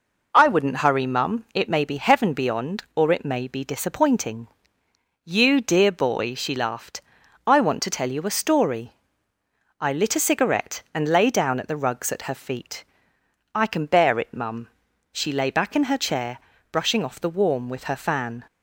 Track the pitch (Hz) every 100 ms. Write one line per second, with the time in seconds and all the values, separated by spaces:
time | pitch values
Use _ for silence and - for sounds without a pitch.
0 | _ _ _ - 302 175 139 135 147 135
1 | 131 127 143 226 - 190 - 156 147 143
2 | - 277 202 143 127 113 135 202 - -
3 | 156 170 143 127 127 135 135 139 175 -
4 | 302 240 120 113 113 _ _ _ _ _
5 | _ _ - 190 247 277 220 175 202 175
6 | 131 113 117 127 - 127 117 117 - -
7 | _ _ _ _ - 285 185 - 190 -
8 | 127 135 190 - - 311 180 117 120 _
9 | _ _ _ _ _ _ _ _ 147 143
10 | 214 311 - 302 233 117 - - _ 160
11 | 151 170 233 214 143 127 - 151 135 120
12 | - - - 131 - 123 - - _ _
13 | _ _ _ _ _ 214 220 165 151 180
14 | 156 113 - 120 113 117 117 _ _ _
15 | _ - 156 139 135 151 196 302 269 269
16 | - 139 120 123 _ _ _ 160 - 233
17 | 135 - 170 175 196 131 123 127 - 135
18 | - 143 120 117 - _